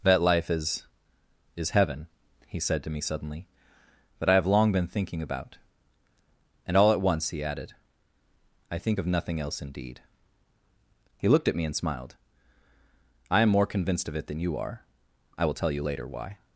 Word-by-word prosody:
"That 95 -2 +7
life 85 -1 +3
is 80 -1 -1 0.7
is 85 -2 -2
heaven," 80 -7 +2 0.4
he - - -7
said - - 0
to - - -7
me 75 -1 -5
suddenly, 75 +3 -5 0.7
"that - - 0
I - - +8
have 95 -1 +5
long 105 +2 +5
been 95 -3 +1
thinking 90 -4 -4
about"; 80 - -7 1.1
and 90 - -3
all 105 +2 +8
at 105 - +1
once 85 -5 +1
he 75 -3 -6
added, 75 -1 -6 1.0
"I 85 - -3
think 110 +1 -1
of 95 -3 -3
nothing 85 -2 -1
else 70 -1 -4
indeed." 70 -3 -11 1.2
He - - 0
looked - - +6
at - - +1
me 85 - -1
and 75 -1 -4
smiled. 70 -7 -4 1.1
"I - - +5
am 115 - +6
more 100 0 +5
convinced 95 -3 -1
of 80 - -6
it 80 - -5
than 75 - -6
you 85 -2 -2
are, - - -7 0.5
I - - 0
will - - +1
tell 80 - -1
you 75 0 -3
later 75 -1 -4
why." 100 +2 -9
85 Hz, 180 wpm, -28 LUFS, 75-95 Hz, 1.2 s, I